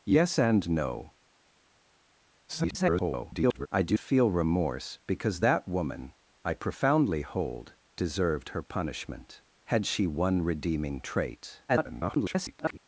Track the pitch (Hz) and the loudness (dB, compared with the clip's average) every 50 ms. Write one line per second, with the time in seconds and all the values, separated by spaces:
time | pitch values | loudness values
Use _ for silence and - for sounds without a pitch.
0 | _ 104 95 151 175 175 - - 123 113 113 104 - 87 82 80 71 64 60 57 | _ 6 6 6 6 4 4 4 4 6 6 4 4 4 2 2 2 0 -4 -6
1 | - 78 _ _ _ _ _ _ _ _ _ _ _ _ _ _ _ _ _ _ | -10 -14 _ _ _ _ _ _ _ _ _ _ _ _ _ _ _ _ _ _
2 | _ _ _ _ _ _ _ _ _ - - 165 165 175 - - 185 175 165 90 | _ _ _ _ _ _ _ _ _ -14 -6 -4 -4 -4 -2 0 0 2 2 2
3 | 90 82 65 60 60 - - - 82 123 - - - - - 98 90 80 107 - | 0 0 -2 -2 -6 -6 -2 2 2 2 2 0 -6 -2 0 0 2 2 0 0
4 | - - 139 131 123 107 90 87 80 80 85 90 85 71 64 65 - - - - | 0 2 2 4 4 4 4 2 2 2 2 2 0 0 -2 -4 -8 -12 -14 -14
5 | _ - 95 - - 113 90 82 104 120 151 - - 98 87 92 82 69 58 64 | _ -6 -4 -2 0 -2 0 2 2 2 2 2 -2 -2 -2 -2 -2 -2 -4 -6
6 | 65 67 - _ _ _ _ _ _ 90 82 - - 101 - - - 135 147 156 | -10 -14 -14 _ _ _ _ _ _ -4 -4 -2 -4 -6 -2 0 0 2 4 4
7 | 147 104 82 76 71 - - 95 82 64 60 60 60 - - _ _ _ _ - | 4 2 2 -2 -2 -4 -4 -4 -2 -2 -4 -8 -12 -16 -20 _ _ _ _ -4
8 | 92 82 - 98 90 85 78 69 - - - 90 78 _ - 98 85 76 - - | -4 -2 0 0 0 2 0 -2 -4 -6 -8 -8 -8 _ -4 -4 -4 -4 -6 -8
9 | - - - - - - - - _ _ _ _ _ - 120 113 101 - - - | -10 -10 -10 -12 -12 -18 -20 -20 _ _ _ _ _ 0 0 0 0 0 0 0
10 | 98 87 73 76 90 92 95 92 82 85 85 76 - 85 80 76 76 71 69 67 | 0 0 2 0 2 2 2 2 2 0 0 0 0 0 0 0 0 -2 -4 -6
11 | - - - 101 78 64 58 - - - - - _ - - 262 - - 58 60 | -8 -4 -2 -2 -2 -2 -6 -12 -16 -18 -18 -18 _ 0 0 0 0 -2 -6 -4
12 | 85 90 - 147 - - - 190 - - - - - 320 - - _ | -4 -2 0 0 -2 0 -2 -4 -4 -6 -10 -6 -6 -6 -6 -6 _